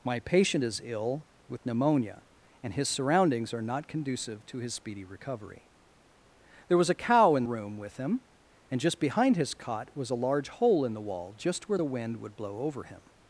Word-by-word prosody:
My 125 Hz, -1 st, -2 dB
patient 175 Hz, +1 st, +4 dB
is 115 Hz, -5 st, -2 dB
ill 120 Hz, +6 st, -4 dB, 0.2 s
with 125 Hz, 0 st, -11 dB
pneumonia 125 Hz, -3 st, +1 dB, 0.4 s
and -, -, -7 dB
his 140 Hz, 0 st, 0 dB
surroundings 140 Hz, -5 st, +3 dB
are 115 Hz, -, -4 dB
not 130 Hz, +7 st, -4 dB
conducive 125 Hz, -8 st, -5 dB
to 130 Hz, -, -11 dB
his 120 Hz, -1 st, -6 dB
speedy 100 Hz, -3 st, -8 dB
recovery. 100 Hz, +3 st, -12 dB, 1.0 s
There 175 Hz, -, +6 dB
was 175 Hz, 0 st, +5 dB
a 180 Hz, -, +4 dB
cow 230 Hz, -9 st, +7 dB
in 130 Hz, -, +2 dB
room 105 Hz, -3 st, -5 dB
with 105 Hz, 0 st, -12 dB
him, 220 Hz, -, -2 dB, 0.5 s
and 125 Hz, -2 st, -2 dB
just 170 Hz, +1 st, +1 dB
behind 235 Hz, -, +4 dB
his 145 Hz, -6 st, 0 dB
cot 110 Hz, -, -7 dB
was 135 Hz, -4 st, -6 dB
a -, -, +1 dB
large 135 Hz, +3 st, 0 dB
hole 240 Hz, -, +4 dB
in 115 Hz, -3 st, -3 dB
the 105 Hz, -, -8 dB
wall 95 Hz, -2 st, -8 dB
just 175 Hz, -, -3 dB
where 200 Hz, -2 st, +1 dB
the 170 Hz, -, +1 dB
wind 115 Hz, -5 st, -4 dB
would 105 Hz, 0 st, -13 dB
blow 105 Hz, -2 st, -8 dB
over 145 Hz, -9 st, -5 dB
him. -, -, -18 dB
125 Hz, 200 wpm, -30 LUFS, 110-155 Hz, 1.0 s, cow